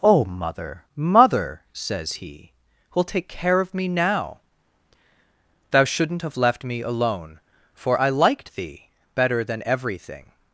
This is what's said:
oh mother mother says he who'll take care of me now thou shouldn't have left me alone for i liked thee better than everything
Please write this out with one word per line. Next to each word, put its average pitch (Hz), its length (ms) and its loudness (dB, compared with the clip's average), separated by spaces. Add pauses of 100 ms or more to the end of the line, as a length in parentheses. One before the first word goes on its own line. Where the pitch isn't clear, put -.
oh 196 220 6
mother 87 600 -8 (100)
mother 151 680 4 (120)
says 85 400 -6
he 76 420 -14 (380)
who'll 175 120 0
take 180 240 -4
care 180 320 0
of 185 140 -4
me 185 140 -4
now 175 520 -2 (1300)
thou 139 120 6
shouldn't 165 380 -2
have 156 160 -8
left 120 260 0
me 123 160 -6
alone 113 600 -4 (340)
for - 260 0
i 135 80 2
liked 156 480 0
thee 82 340 -12 (240)
better 123 300 0
than 113 220 -6
everything 110 680 -6 (220)